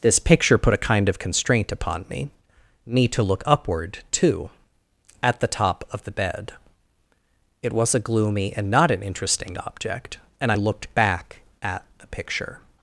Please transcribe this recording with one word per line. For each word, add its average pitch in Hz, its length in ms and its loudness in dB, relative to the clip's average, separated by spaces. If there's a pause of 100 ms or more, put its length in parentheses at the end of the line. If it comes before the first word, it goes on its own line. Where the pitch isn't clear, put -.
This - 160 4
picture - 400 6
put 113 160 4
a - 160 -2
kind 101 180 4
of 98 120 0
constraint 104 520 -2
upon - 380 -6
me 143 220 -8 (560)
me 120 200 2
to - 140 0
look 95 240 0
upward 95 540 0 (120)
too, 95 380 0 (760)
at 120 180 0
the 117 80 0
top - 420 0
of - 140 -10
the 104 80 -12
bed. 98 400 -6 (1080)
It 120 120 -2
was 113 240 2
a 110 40 2
gloomy 104 540 0
and 101 160 -4
not 143 220 4
an 92 100 -2
interesting 92 560 -4
object, - 600 -10 (220)
and 120 120 2
I 104 60 4
looked 101 380 -4
back 98 500 0 (180)
at 95 220 -6 (160)
the - 80 -20
picture. - 520 -8 (220)